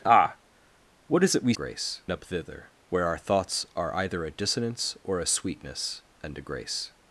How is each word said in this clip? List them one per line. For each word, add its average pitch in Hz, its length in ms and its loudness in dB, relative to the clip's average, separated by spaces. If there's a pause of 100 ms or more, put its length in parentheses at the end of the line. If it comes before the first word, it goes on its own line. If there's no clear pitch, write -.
Ah! 110 320 8 (680)
what 175 180 4
is 185 120 4
it - 80 2
we 123 100 4
grace - 580 -6
up 90 140 -4
thither, 76 460 -8 (180)
where 90 180 0
our 85 120 0
thoughts - 480 0 (100)
are 85 180 -2
either 92 300 -2
a 78 80 -6
dissonance 117 720 -2
or 92 160 0
a 95 60 -2
sweetness - 800 -4 (200)
and 73 140 -8
a 71 40 -10
grace? - 500 -8 (200)